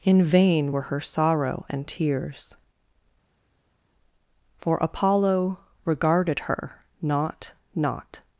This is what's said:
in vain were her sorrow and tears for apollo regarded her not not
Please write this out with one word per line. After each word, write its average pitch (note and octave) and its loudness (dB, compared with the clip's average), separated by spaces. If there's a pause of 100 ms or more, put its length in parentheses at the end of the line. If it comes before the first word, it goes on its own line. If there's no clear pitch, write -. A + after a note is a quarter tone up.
in F#3+ 6
vain E3 4
were C#3 -4
her D3 -4
sorrow D3+ -2
and C#3 -6
tears C#3+ -4 (2000)
for E3 0
apollo F#3+ 0 (260)
regarded E3 0
her - -6 (160)
not D3 -4 (200)
not C#3 -4 (180)